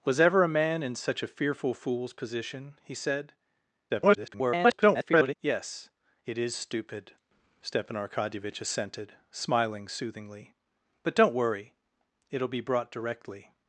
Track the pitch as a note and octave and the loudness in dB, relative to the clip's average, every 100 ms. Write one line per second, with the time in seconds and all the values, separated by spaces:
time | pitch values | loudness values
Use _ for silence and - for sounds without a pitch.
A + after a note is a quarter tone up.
0 | - C3 E3+ F#3+ F3 D#3 D#3+ E3 C3+ A#2+ | 0 6 6 6 4 2 0 0 -4 -4
1 | - B2+ A#2 - C#3+ C#3+ C3 A#2 - B2 | -4 -4 -6 -2 -2 0 -2 -2 -2 -4
2 | B2 - A2+ A#2 A2+ C3 C#3+ C#3+ - C3 | -4 -8 -6 -6 -6 -12 -14 -20 -14 -6
3 | D#3 C#3 D3 _ _ _ _ _ _ G#2+ | -2 -4 -6 _ _ _ _ _ _ 2
4 | - G#3 - - B2+ E3+ A#3 - G#3+ C#3 | 4 4 0 -2 0 4 4 6 4 4
5 | - E3 C3+ C#3+ D3 G#2+ - - - _ | 4 4 4 0 -2 -2 -4 -14 -16 _
6 | _ _ - A#2 A#2+ A2+ - A#2 G#2+ G#2+ | _ _ -8 -4 -4 -6 -6 -6 -6 -14
7 | - _ _ _ _ _ - A#2 G#2 G#2+ | -14 _ _ _ _ _ -4 -4 -4 -6
8 | G2+ - G#2+ G#2+ G2+ - A2 - G2+ - | -4 -2 -4 -4 -8 -8 -6 -6 -6 -10
9 | G#2 - _ - - A#2+ A2+ G#2 G2+ - | -14 -18 _ -10 0 0 0 -4 -12 -8
10 | A#2 G#2+ G#2 G#2 - _ _ _ _ _ | -8 -8 -14 -18 -20 _ _ _ _ _
11 | E3+ F#3 G#3+ B2 A#2 G2+ A2 _ _ _ | -2 4 6 6 0 -2 -8 _ _ _
12 | _ _ _ C3+ B2+ B2 A#2 B2 A#2 A#2 | _ _ _ -4 -2 -4 0 -2 -2 -6
13 | A#2 A#2 - G2+ - _ | -6 -8 -12 -16 -18 _